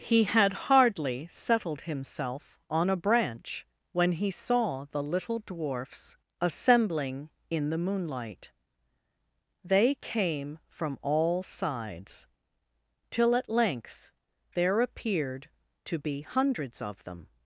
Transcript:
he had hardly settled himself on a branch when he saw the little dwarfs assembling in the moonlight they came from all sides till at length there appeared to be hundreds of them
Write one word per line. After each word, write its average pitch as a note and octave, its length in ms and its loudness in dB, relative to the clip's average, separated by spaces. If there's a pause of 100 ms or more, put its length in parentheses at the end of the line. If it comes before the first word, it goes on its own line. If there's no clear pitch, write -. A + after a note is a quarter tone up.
he A3+ 220 4
had G3+ 300 4
hardly E3+ 720 2
settled F3+ 540 -2
himself C3+ 760 -6 (140)
on E3 180 2
a F#3+ 60 2
branch F#3+ 720 -2 (240)
when F3 220 4
he F#3+ 180 -2
saw F3+ 580 0
the D3 140 -2
little F3+ 340 -2
dwarfs D3+ 800 -6 (240)
assembling E3 880 2 (220)
in D3+ 180 0
the D#3+ 80 0
moonlight E3 720 -4 (1120)
they G3+ 300 4
came D#3 640 -2 (100)
from D3 360 -4
all E3 400 2
sides A2+ 840 -6 (840)
till A#3+ 240 2
at B3 120 0
length G#3+ 600 -2 (460)
there F#3 260 2
appeared D3 680 -4 (340)
to D#3+ 140 -2
be C#3+ 220 -4
hundreds A#3+ 600 -2
of G#2 220 -6
them F2 240 -10 (180)